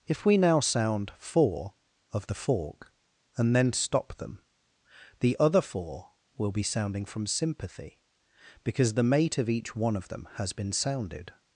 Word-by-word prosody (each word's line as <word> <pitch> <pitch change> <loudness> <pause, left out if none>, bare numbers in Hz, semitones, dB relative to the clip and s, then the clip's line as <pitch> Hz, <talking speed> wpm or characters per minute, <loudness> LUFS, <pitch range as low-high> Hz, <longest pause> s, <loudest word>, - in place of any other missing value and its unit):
If 160 +4 -3
we 205 0 +7
now 170 -4 +6
sound 110 -6 +1
four - - +1 0.4
of - - -5
the - - -4
fork - - -4 0.4
and 120 0 +3
then 125 -1 +4
stop - - 0
them - - -13 0.8
the 125 0 +3
other 155 +5 +6
four 90 - -10 0.2
will 105 -1 -2
be 105 +1 -2
sounding 100 0 -2
from 105 +1 -7
sympathy 145 - -4 0.6
because 120 -6 +1
the 125 - +3
mate 145 +7 +3
of 130 -4 0
each 115 0 -3
one 110 0 0
of 95 - -7
them - - -11
has 95 -2 -4
been 100 -2 -6
sounded. 115 -1 -3
115 Hz, 160 wpm, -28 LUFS, 100-140 Hz, 0.8 s, we